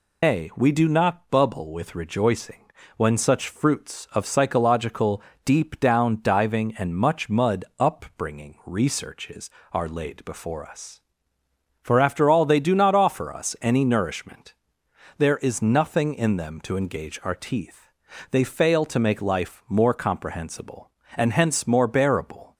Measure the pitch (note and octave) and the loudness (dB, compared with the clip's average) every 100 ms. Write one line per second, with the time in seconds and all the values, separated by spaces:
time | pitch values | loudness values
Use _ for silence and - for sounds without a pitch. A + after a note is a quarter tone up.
0 | _ _ D#3+ G2 D#2+ - C3 D3+ D#3+ D#3 | _ _ 0 0 -6 0 2 4 2 4
1 | F3 E3+ _ C3+ C3+ F#2+ D#2+ E2 E2+ F2 | 0 -2 _ 2 2 -2 -10 -8 -8 -8
2 | E2 G2 A2 A2+ - - _ _ - - | -8 0 0 0 -6 -20 _ _ -20 0
3 | A2+ A2+ - B2+ - - D3+ C3+ - - | 2 4 2 2 -2 -2 0 0 -6 -18
4 | - G#2+ - - C#3 B2 A#2 A#2+ A2+ - | -4 -4 0 0 2 2 4 2 0 -2
5 | A2 G2+ - _ - D3+ D#3 - B2+ A#2+ | -2 -2 -8 _ 2 2 0 0 2 2
6 | A#2+ A2 - G2 A2 A2 A2 G#2+ F2+ E2+ | 2 0 0 2 2 -2 -4 -4 -4 0
7 | C3+ D#3+ - A2 B2 F#2+ - - B2+ - | 0 0 -2 0 0 -2 -8 0 0 0
8 | - - D#2+ D2 D2 - - F#2 C3+ - | -20 -10 -10 -8 -16 -18 -8 -2 0 -2
9 | D#2 - - E2+ - - _ E2+ E2 E2 | -10 -14 -16 -14 -16 -20 _ -6 -6 -6
10 | D2+ - - D#2 E2+ D#2+ C#2+ - - - | -10 -12 -14 -10 -10 -10 -12 -16 -20 -20
11 | _ _ _ _ _ _ _ _ - B2 | _ _ _ _ _ _ _ _ 2 4
12 | C#3 - D3 E3 D3 D3+ D3 F#3+ G3 G3 | 4 2 4 4 4 2 2 2 4 4
13 | F#3+ - D2 C2 - - A#2 B2+ C3 A#2 | 0 -2 -10 -8 -10 -4 0 2 2 0
14 | E2 - - - - _ _ _ _ _ | -2 -6 -14 -20 -20 _ _ _ _ _
15 | - - C#3+ C#3+ C3 A2 A2 C3 D#3 E3+ | -20 0 0 2 -2 0 2 2 2 -2
16 | D3+ C#3 A2+ F#2+ D#2 D#2 - F#2+ F#2+ D#2+ | -2 -2 -2 -2 -4 -12 -6 -4 -4 -6
17 | D#2 - F#2 F2+ - B2 D#2+ - _ _ | -10 -10 -8 -8 -6 -6 -6 -16 _ _
18 | _ - - C3+ B2+ - E3 E3 D3+ B2+ | _ -20 -2 -2 -2 2 2 2 0 0
19 | A2 G2+ G2 F#2+ F2 - _ G2 A#2 B2 | 0 0 -2 -2 -4 -10 _ 2 2 2
20 | G#2 F2 D#2 E2 E2 - - - - _ | -2 -4 -6 -10 -10 -12 -14 -16 -20 _
21 | _ - C#3 E3 E3 - - A#2+ A#2+ C3 | _ -2 2 4 2 0 0 2 2 2
22 | C#3 G#2+ D2 - - | 2 2 -2 -18 -18